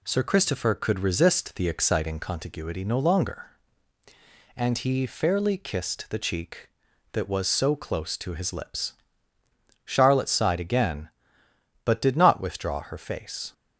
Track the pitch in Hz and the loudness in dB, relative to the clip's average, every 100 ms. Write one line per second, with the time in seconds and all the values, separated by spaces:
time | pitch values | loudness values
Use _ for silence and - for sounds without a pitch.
0 | - - - 202 - 131 117 104 - 95 | 0 -2 2 2 2 0 0 0 0 2
1 | 95 92 180 - - - 87 80 - 82 | 2 4 4 4 -6 -2 -2 0 0 2
2 | 78 80 - 82 87 82 80 85 98 123 | 0 -6 -6 -6 -6 -8 -6 -6 -2 0
3 | 151 190 139 - - _ _ _ _ _ | 2 2 0 -4 -16 _ _ _ _ _
4 | - - - - _ - 123 117 131 131 | -20 -20 -20 -20 _ -2 0 0 0 0
5 | 131 - 160 202 208 190 - 92 - - | -2 0 2 2 2 -2 -2 -4 -4 -8
6 | - 110 - 85 82 - - _ _ _ | -6 -4 -2 -4 -6 -14 -20 _ _ _
7 | _ 113 95 98 95 - 135 147 - 90 | _ -4 0 0 0 0 0 0 -2 -4
8 | 78 - - 82 87 87 - - - _ | -2 -8 -6 -4 -4 -6 -8 -8 -8 _
9 | _ _ _ _ _ _ _ _ - - | _ _ _ _ _ _ _ _ -4 4
10 | 135 139 - - 101 87 85 123 101 76 | 6 4 0 0 0 0 0 0 0 -2
11 | 78 _ _ _ _ _ _ _ - 113 | -10 _ _ _ _ _ _ _ -2 2
12 | 135 135 180 - 90 - 85 71 - 87 | 2 6 4 4 -4 -4 -4 -4 -6 -12
13 | - 82 - - - _ _ | -8 -10 -8 -12 -12 _ _